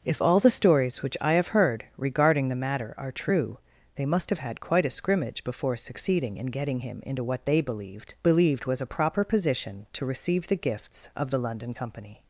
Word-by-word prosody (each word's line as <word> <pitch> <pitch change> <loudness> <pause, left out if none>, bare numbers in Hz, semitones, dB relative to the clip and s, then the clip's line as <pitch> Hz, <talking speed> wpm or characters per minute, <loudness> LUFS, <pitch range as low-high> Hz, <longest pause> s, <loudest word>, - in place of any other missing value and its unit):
If 165 - -2
all 175 +3 +5
the 255 - +7
stories 145 - +5
which 135 -2 -2
I 155 +2 +2
have 175 +1 +3
heard 175 - +2
regarding 140 +1 +2
the 130 - -3
matter 130 -3 -4
are 135 -1 -8
true, 130 - -2 0.4
they 140 - -3
must 175 +7 +2
have 200 - 0
had 115 -5 -8
quite 175 +2 +1
a - - 0
scrimmage 190 -4 +1
before 125 0 -4
succeeding 125 - 0
in 125 - -7
getting 135 0 -4
him 125 -1 -9
into 130 -2 -5
what 125 +1 -5
they 150 +3 +3
believed 105 -6 -10
believed 165 -6 +3
was 130 0 -1
a 130 - -5
proper 160 - -1
position 130 - -1
to 140 - -3
receive 175 +7 0
the 195 - 0
gifts 110 -10 -5
of 145 -2 -4
the 135 - 0
London 120 0 -6
Company. 115 -3 -12
135 Hz, 205 wpm, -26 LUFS, 125-165 Hz, 0.4 s, the